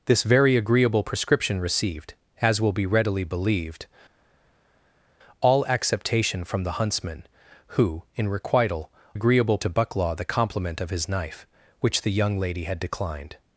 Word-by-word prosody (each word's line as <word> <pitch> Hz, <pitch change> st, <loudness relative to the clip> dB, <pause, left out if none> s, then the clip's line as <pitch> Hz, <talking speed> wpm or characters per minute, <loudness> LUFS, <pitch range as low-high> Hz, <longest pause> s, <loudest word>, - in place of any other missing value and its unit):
This 125 Hz, -4 st, +4 dB
very 130 Hz, +3 st, +6 dB
agreeable 115 Hz, -1 st, +3 dB
prescription 100 Hz, -1 st, 0 dB
received, 90 Hz, -2 st, -2 dB, 0.3 s
as 115 Hz, -2 st, +3 dB
will 110 Hz, -2 st, +2 dB
be 95 Hz, 0 st, -2 dB
readily 100 Hz, -2 st, +1 dB
believed, 90 Hz, -2 st, -3 dB, 1.5 s
all 130 Hz, +2 st, +5 dB
acceptation 115 Hz, -6 st, 0 dB
from 95 Hz, +1 st, -4 dB
the 90 Hz, -, -4 dB
huntsman, 90 Hz, -6 st, -3 dB, 0.4 s
who, 80 Hz, +3 st, 0 dB
in 110 Hz, -3 st, -2 dB
requital, 100 Hz, -3 st, 0 dB, 0.2 s
agreeable 115 Hz, 0 st, +3 dB
to -, -, -2 dB
Bucklaw 90 Hz, -5 st, -1 dB
the 90 Hz, -, -6 dB
compliment 90 Hz, -7 st, -2 dB
of 90 Hz, -, -6 dB
his 90 Hz, -2 st, -3 dB
knife, 95 Hz, -5 st, -6 dB, 0.3 s
which -, -, +1 dB
the 110 Hz, -, -1 dB
young 105 Hz, -1 st, 0 dB
lady 90 Hz, -2 st, -4 dB
had 95 Hz, -1 st, -5 dB
declined. 85 Hz, -5 st, -7 dB
100 Hz, 140 wpm, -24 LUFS, 90-110 Hz, 1.5 s, very